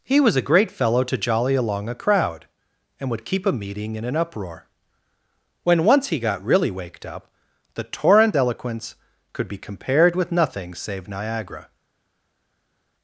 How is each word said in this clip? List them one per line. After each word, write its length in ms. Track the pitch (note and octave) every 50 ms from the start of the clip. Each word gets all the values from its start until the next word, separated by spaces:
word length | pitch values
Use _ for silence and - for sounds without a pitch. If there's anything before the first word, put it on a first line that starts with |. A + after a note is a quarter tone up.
| _
He 160 | _ C4 D4
was 160 | C#4+ A#3 D3
a 60 | C3
great 280 | G#2+ G#2+ D3+ F#3 A3 -
fellow 340 | - - C3 A#2 A#2 B2 C3
to 120 | - C#3
jolly 380 | A2 - A#2+ A2+ A2+ A#2+ C3+ C3+
along 320 | C3 A#2+ A2 G2+ G2+ G2+
a 80 | A2+ B2
crowd, 520 | - - G#3+ G#3 F#3+ C3+ F2 E2 D#2+ - _ _ _ _ _ _ _ _ _ _ _
and 100 | C#3 B2+
would 160 | A#2+ A2+ -
keep 200 | - F#3+ F#3+ F#3
a 60 | G3+
meeting 440 | D3+ G#2+ G2+ G2 G2+ G#2 G#2+ A2 A2
in 80 | G#2+ A2+
an 120 | B2 C3+
uproar; 520 | D#3 E3+ E3+ - A2+ G2 E2+ E2 E2 _ _ _ _ _ _ _ _ _ _ _ _ _ _ _ _ _ _ _ _ _
when 220 | F3 F3 E3 E3
once 240 | G3 C4+ C#4 C#4 -
he 100 | - B2+
got 240 | A2+ A2 G2+ F2 F#2+
really 280 | G#2+ D3+ G3 F3+ A#2
waked 340 | F#2 F#2 F2+ F2 - - -
up, 260 | F2 D#2+ F#2+ _ _ _ _ _ _ _ _ _ _ _
the 100 | - A2+
torrent 520 | - - - - D#3+ G3 G#3+ A3 A3 F3+
eloquence 600 | C#3+ C3 B2 A#2+ - - B2 A2+ A2+ - - - _ _ _ _ _ _ _
could 160 | _ - A2+ F#2
be 80 | G2+
compared 580 | F#2+ - - G2+ - - - C3+ D3+ E3 F3 E3+
with 160 | F3+ F3 -
nothing 440 | E3+ F3 D#3+ C#3+ - G2+ F2+ F2+ -
save 340 | - - - G2 F#2+ F#2 G#2
Niagara. 600 | G2+ G2 G#2+ A2 A2+ A2+ G#2 F2+ E2+ D#2 D#2 _ _ _ _ _ _ _ _ _ _ _ _ _ _ _ _ _ _ _ _ _ _ _ _ _ _ _